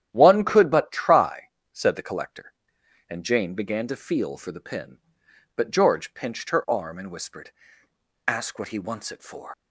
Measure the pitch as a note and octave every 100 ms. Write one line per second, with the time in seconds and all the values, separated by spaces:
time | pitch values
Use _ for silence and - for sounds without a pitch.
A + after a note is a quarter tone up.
0 | _ G#2+ D#3+ G#3 G3+ G#3+ E3+ D3+ - -
1 | - D#3 D#2+ C#2+ _ _ _ - G#2+ E2
2 | - F2+ C2+ - - _ _ _ _ _
3 | _ F2 E2+ A#2+ F2 F#2 G#2 G#2+ A#2+ C3+
4 | - D#3+ D#2+ C#2+ - E2 - G#2 C2+ C2
5 | _ _ _ _ _ - A2+ - F#3 D#2+
6 | - - B2 A2+ - E3 - A#2 E2 F2
7 | F#2+ E2+ - D#2 - _ _ _ _ _
8 | _ _ - A#2 A#2 - G2+ A2 F#2 A2
9 | - - - - - - _